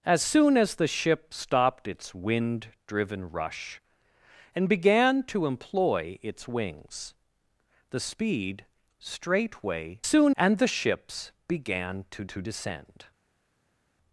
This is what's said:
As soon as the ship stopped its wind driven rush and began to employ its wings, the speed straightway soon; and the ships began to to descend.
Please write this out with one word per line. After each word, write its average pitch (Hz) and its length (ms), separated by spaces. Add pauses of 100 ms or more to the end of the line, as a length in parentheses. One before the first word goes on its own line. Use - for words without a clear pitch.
As - 200
soon 294 340
as 220 180
the 165 120
ship - 440
stopped - 560
its - 280
wind 113 540 (180)
driven 101 420
rush 80 500 (760)
and 185 120
began 214 600
to 185 180
employ 127 800
its - 240
wings, 104 680 (800)
the 127 80
speed 107 680 (320)
straightway 104 1040
soon; 294 340
and 196 220
the 247 100
ships - 640 (160)
began 95 640
to 104 160
to 98 140
descend. 87 640 (1080)